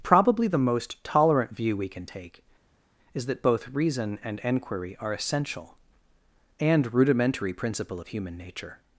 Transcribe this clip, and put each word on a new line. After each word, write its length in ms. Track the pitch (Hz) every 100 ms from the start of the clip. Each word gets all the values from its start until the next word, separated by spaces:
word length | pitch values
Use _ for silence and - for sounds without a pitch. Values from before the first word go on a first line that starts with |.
Probably 440 | - 185 202 226 226
the 100 | 165
most 460 | 127 120 - -
tolerant 520 | - 151 160 143 113
view 220 | 104 113 101
we 120 | 95
can 160 | -
take, 400 | 90 98 87 - _ _ _ _ _ _ _
is 120 | 143 123
that 160 | 127
both 260 | 131 113 -
reason 480 | 139 160 127 107 104
and 180 | 117 104
enquiry 560 | 123 127 - 98 90 101
are 120 | 110
essential 680 | 104 - 147 143 - 82 _ _ _ _ _ _ _ _ _
and 340 | 156 160 120
rudimentary 580 | 120 135 123 123 131 98
principle 480 | 90 117 107 104 90
of 100 | -
human 280 | 110 92 87
nature. 440 | 90 - 87 - _